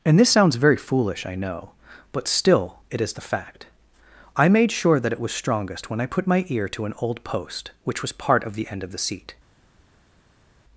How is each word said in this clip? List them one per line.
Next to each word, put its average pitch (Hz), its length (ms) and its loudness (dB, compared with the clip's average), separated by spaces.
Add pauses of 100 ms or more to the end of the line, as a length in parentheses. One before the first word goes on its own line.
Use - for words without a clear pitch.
And 160 160 6
this 247 100 6
sounds 185 280 4
very 127 220 4
foolish, 117 480 -2
I 92 100 -8
know, 92 380 -8 (400)
but 135 140 -6
still 113 520 2 (120)
it 117 100 -4
is 107 120 -4
the - 80 -14
fact - 460 -8 (720)
I 156 120 6
made 220 200 4
sure 160 300 2
that 117 140 -2
it 113 60 -8
was 117 120 -6
strongest 104 580 -4
when 110 100 -4
I 123 60 -2
put 185 200 -4
my 185 220 0
ear 107 220 -2
to - 140 -6
an 104 140 -6
old 120 260 -6
post - 460 -8 (140)
which - 180 -6
was 123 80 -8
part 120 320 2
of 107 120 -10
the 110 140 -8
end 98 140 -10
of 90 80 -10
the 95 80 -12
seat. - 360 -10 (1400)